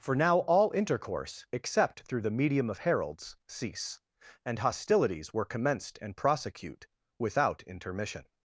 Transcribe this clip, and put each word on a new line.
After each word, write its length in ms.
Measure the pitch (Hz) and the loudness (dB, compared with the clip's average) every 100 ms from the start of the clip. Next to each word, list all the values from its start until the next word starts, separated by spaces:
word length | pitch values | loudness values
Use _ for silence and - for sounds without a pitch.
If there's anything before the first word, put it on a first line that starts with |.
For 140 | - | 0
now 240 | 131 170 175 | 2 4 4
all 320 | - 180 214 | 6 4 6
intercourse 720 | - 208 127 - 80 67 - - | 2 0 -2 -2 -6 -6 -12 -8
except 480 | 123 - - 175 - - | -6 0 2 2 -2 -6
through 160 | 123 | -2
the 80 | 107 | 0
medium 400 | 113 143 139 117 | 2 2 2 0
of 80 | 98 | -2
heralds 580 | 175 135 76 80 - - _ | 0 0 0 -6 -16 -18 _
cease, 540 | - 113 - - - _ _ - - | -8 -8 -6 -10 -12 _ _ -20 -12
and 140 | 127 117 | -6 0
hostilities 720 | 127 110 - 208 120 80 76 | 0 -2 2 4 4 0 -4
were 140 | 110 | -4
commenced 540 | 101 117 131 131 - - | -2 0 0 0 -6 -10
and 160 | 104 - | -12 0
prosecute 720 | 139 147 98 - 82 - - _ _ _ | 2 2 -4 -10 -14 -14 -20 _ _ _
without 420 | 113 139 131 - - | 0 2 2 0 -10
intermission. 580 | 92 92 92 104 - - _ | -10 -8 -6 -6 -8 -16 _